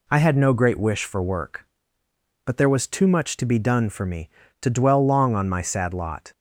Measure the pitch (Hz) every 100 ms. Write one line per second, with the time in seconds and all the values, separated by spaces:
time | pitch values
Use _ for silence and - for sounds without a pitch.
0 | _ 147 160 139 135 120 123 104 107 101
1 | - 98 92 92 73 - _ _ _ _
2 | _ _ _ _ - 123 139 135 - -
3 | 190 180 - - 123 117 113 123 110 -
4 | 95 85 78 _ _ _ 127 120 135 139
5 | 135 139 131 107 98 90 - 101 90 90
6 | 82 78 - _